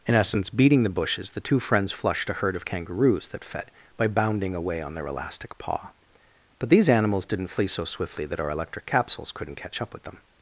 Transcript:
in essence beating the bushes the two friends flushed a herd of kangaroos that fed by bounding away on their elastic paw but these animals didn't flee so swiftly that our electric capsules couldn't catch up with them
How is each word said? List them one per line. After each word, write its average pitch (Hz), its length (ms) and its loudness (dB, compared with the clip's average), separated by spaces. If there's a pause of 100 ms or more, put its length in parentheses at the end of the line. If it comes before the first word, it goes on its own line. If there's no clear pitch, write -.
in 120 100 4
essence 104 340 2
beating 131 340 6
the 107 60 2
bushes 87 420 -2
the - 100 -8
two 135 180 2
friends 98 320 2
flushed - 380 -2
a 101 40 -4
herd 95 220 0
of 87 100 -6
kangaroos 92 640 0
that - 140 -10
fed - 280 -10 (260)
by 113 100 2
bounding 107 480 0
away 85 260 -2
on 76 140 -8
their 76 120 -6
elastic 69 520 -8
paw - 340 -6 (680)
but 117 120 -4
these 185 200 8
animals 107 360 4
didn't 90 220 -2
flee 101 200 0
so - 160 -4
swiftly - 420 -6
that 85 140 -6
our 76 100 -2
electric 80 360 -6
capsules - 460 0
couldn't 71 240 -10
catch - 260 -10
up - 120 -8
with - 120 -16
them - 140 -12 (240)